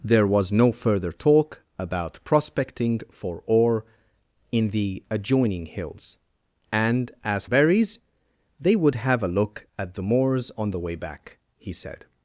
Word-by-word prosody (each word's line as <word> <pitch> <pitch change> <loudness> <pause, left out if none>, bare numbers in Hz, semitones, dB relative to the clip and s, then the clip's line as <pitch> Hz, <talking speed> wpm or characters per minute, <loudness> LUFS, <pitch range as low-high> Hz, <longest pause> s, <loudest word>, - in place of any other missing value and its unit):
There 110 -2 +5
was 100 -1 +2
no 120 +4 +6
further 105 -7 -1
talk 150 - +3
about 90 -2 -5
prospecting 130 -6 0
for 85 -2 -9
ore 115 0 +3 0.7
in 115 -2 +2
the 100 -2 -3
"adjoining 105 -5 0
hills," - - -7 0.5
and 115 +3 +1
as 100 -2 -1
berries 190 - +4 0.6
they 190 +5 +4
would 150 - +3
have 125 -1 +1
a - - +1
look 105 +4 -2
at 95 -1 -7
the 95 - -7
moors 130 +4 +1
on 105 -2 -2
the 90 - -5
way 85 0 -5
back, 80 - -13 0.2
he - - -10
said. - - -7
110 Hz, 145 wpm, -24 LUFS, 100-130 Hz, 0.7 s, no